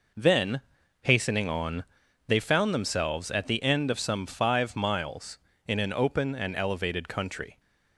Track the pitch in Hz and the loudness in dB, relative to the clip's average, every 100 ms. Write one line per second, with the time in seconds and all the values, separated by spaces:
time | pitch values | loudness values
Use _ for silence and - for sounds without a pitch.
0 | _ - 131 165 95 135 _ _ _ _ | _ 2 4 4 2 -2 _ _ _ _
1 | - 123 - 107 95 80 82 85 - _ | 4 4 4 0 0 -2 -2 -4 -8 _
2 | _ _ - 113 - 156 208 151 95 92 | _ _ 0 0 4 2 2 0 -2 -2
3 | 80 80 87 104 98 113 131 147 143 117 | -2 -4 -2 -4 -2 0 2 2 0 -2
4 | - 101 95 - 113 123 120 104 101 98 | -2 -4 -4 0 2 2 0 -2 0 0
5 | 76 - - - _ _ - 104 101 - | -4 -10 -14 -18 _ _ -4 -2 -2 0
6 | 135 - 135 131 95 90 98 92 90 87 | 0 0 -2 -4 -4 -2 -2 0 -2 -2
7 | 85 - 95 - - - _ _ _ | -4 -6 -6 -8 -12 -14 _ _ _